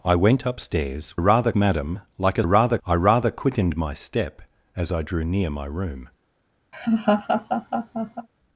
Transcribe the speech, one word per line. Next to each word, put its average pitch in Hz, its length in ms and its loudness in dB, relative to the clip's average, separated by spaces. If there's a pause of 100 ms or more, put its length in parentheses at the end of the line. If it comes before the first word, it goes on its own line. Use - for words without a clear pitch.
I 90 120 4
went 110 320 4
upstairs 76 680 -4
rather 110 400 4
Madame 92 460 0 (180)
like 95 200 0
a 104 60 0
rather. 107 440 4
I 87 80 2
rather 107 360 4
quickened 92 460 0
my 78 160 -2
step - 500 -6 (360)
as 87 160 -2
I 82 80 -2
drew 80 240 -2
near 90 240 -2
my 71 160 -8
room. 73 420 -8 (2500)